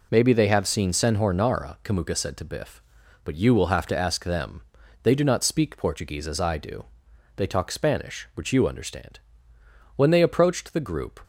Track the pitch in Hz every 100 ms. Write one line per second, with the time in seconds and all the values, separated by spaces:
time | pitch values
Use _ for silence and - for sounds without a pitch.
0 | _ 113 123 117 101 104 92 - 95 85
1 | 120 107 104 90 110 - - - - 95
2 | 82 85 82 76 78 69 - - _ _
3 | _ _ - 76 113 117 87 90 - 80
4 | 87 - 87 87 58 - - _ - -
5 | - 139 147 117 - - 151 - 90 -
6 | 85 73 78 76 85 80 - - - -
7 | _ - _ - 98 98 - - 156 107
8 | - - - - - 131 87 64 - -
9 | - - _ - _ - - - _ -
10 | 143 175 165 - 180 175 - 170 123 78
11 | 60 -